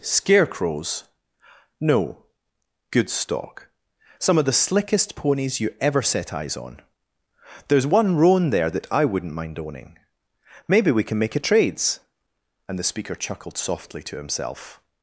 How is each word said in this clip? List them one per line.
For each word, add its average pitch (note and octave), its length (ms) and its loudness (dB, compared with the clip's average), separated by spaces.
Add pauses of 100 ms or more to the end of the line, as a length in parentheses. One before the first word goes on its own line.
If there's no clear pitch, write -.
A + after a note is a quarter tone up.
"Scarecrows?" F2+ 1040 0 (720)
"No. A2+ 460 0 (680)
Good A#2 180 2
stock. - 600 -8 (500)
Some F3 180 2
of D3+ 80 2
the - 80 0
slickest - 640 0
ponies C#3 460 -2
you G#2+ 180 -4
ever C#3 220 2
set - 320 -2
eyes D2+ 240 -6
on. B1 240 -14 (880)
There's C3+ 180 4
one F#3 320 4
roan F3+ 320 6
there E2+ 220 2
that F2 200 -4
I C#3+ 140 2
wouldn't F2+ 280 -2
mind D#2+ 260 -8
owning. D2 400 -12 (680)
Maybe F#3+ 240 4
we A2 120 4
can G#2+ 160 -2
make A2 160 0
a D3 40 0
trades," E3+ 600 2 (680)
and F#2 120 -6
the F2+ 40 -6
speaker G#2 320 -6
chuckled - 420 -10
softly - 460 -6
to - 140 -10
himself. C#2+ 640 -10 (220)